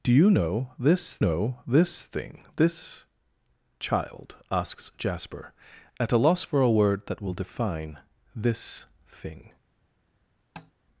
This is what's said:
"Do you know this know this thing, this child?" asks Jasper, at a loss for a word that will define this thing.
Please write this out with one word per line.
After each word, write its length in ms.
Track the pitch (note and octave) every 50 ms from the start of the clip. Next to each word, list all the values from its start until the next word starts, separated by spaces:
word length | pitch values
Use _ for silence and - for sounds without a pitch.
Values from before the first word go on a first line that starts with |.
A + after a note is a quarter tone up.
| _
"Do 80 | A#2+
you 200 | A#2+ C3+ F3+ G#3+
know 400 | G3+ A2 E2+ D#2+ F2+ A#2 C3 - - -
this 400 | A#2+ C#3+ F3+ F3+ - - - -
know 420 | A2 F2+ D#2+ E2 G2 B2 B2 - _
this 420 | - A#2 D#3 F3+ - - - -
thing, 400 | - - D2+ A1+ - - - - - _
this 500 | - D#3 E3+ - - - - - - - _ _ _ _ _ _ _ _ _ _ _ _ _ _
child?" 600 | _ - - A2 F#2+ - - - - - - - - _ _
asks 400 | G2 F#2 F2+ - - - - - _
Jasper, 560 | _ - G#2 F2 E2+ - - - - - - _ _ - - - - - _ _ -
at 120 | A#2+ -
a 60 | B2+
loss 240 | A2+ B2 D#3 F3+ -
for 220 | - - - C#3
a 100 | C3 A#2+
word 360 | A2+ G#2+ G#2 G2+ G2+ G2 -
that 140 | - G2+ -
will 120 | G2+ F#2+ F2+
define 680 | F2 F#2 - - - A#2 G#2 E2+ D#2+ D#2 D#2 D2+ - _ _ _ _ _ _ _
this 520 | A#2 G#2+ A#2+ A2+ - - - - - - _ _ _ _
thing. 460 | _ - - - D#2 D#2+ D#2+ - - _ _ _ _ _ _ _ _ _ _ _ _ _ _ _ _ _ _ _ _ _ - - _ _ _ _ _ _ _